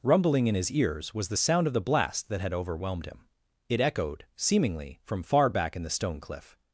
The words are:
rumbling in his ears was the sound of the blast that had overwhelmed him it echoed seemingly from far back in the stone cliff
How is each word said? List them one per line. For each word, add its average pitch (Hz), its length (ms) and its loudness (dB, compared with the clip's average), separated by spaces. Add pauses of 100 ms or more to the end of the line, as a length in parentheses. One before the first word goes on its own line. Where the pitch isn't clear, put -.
rumbling 139 440 4
in 107 80 2
his 90 160 0
ears 80 420 0
was 107 140 -4
the 104 100 -4
sound 165 320 2
of 127 60 -2
the 113 80 0
blast - 480 -2
that 101 100 -4
had 90 140 -2
overwhelmed 90 520 -4
him - 220 -16 (400)
it 120 140 0
echoed 85 440 -2 (100)
seemingly 85 680 0
from 92 200 -6
far 139 280 4
back 92 280 -2
in 87 60 -4
the 80 60 -6
stone 82 300 -4
cliff - 380 -14 (180)